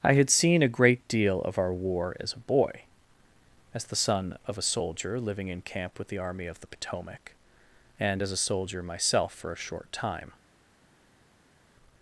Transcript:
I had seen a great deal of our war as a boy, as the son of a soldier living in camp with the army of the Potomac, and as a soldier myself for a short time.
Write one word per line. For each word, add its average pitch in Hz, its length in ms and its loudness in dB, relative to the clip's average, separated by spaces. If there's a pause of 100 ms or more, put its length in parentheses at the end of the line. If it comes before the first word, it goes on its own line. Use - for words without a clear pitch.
I 143 100 6
had 139 180 6
seen 170 320 6
a 135 40 6
great 123 400 6
deal 101 340 2
of - 180 -2
our 92 120 2
war 90 480 -2
as - 140 -6
a - 60 -12
boy, 113 320 2 (1040)
as 113 80 -6
the - 120 -8
son 95 380 0 (140)
of 101 100 -6
a 92 60 -6
soldier 90 560 -4
living 101 300 -4
in 90 120 -8
camp - 380 -8
with 98 100 -8
the 101 80 -6
army 90 300 -6
of 82 120 -10
the - 80 -18
Potomac, - 680 -12 (680)
and 98 240 0
as 98 100 -2
a 92 60 -4
soldier 95 440 -4
myself 87 540 0
for 85 160 -10
a 85 60 -10
short - 340 -10
time. - 380 -6 (1700)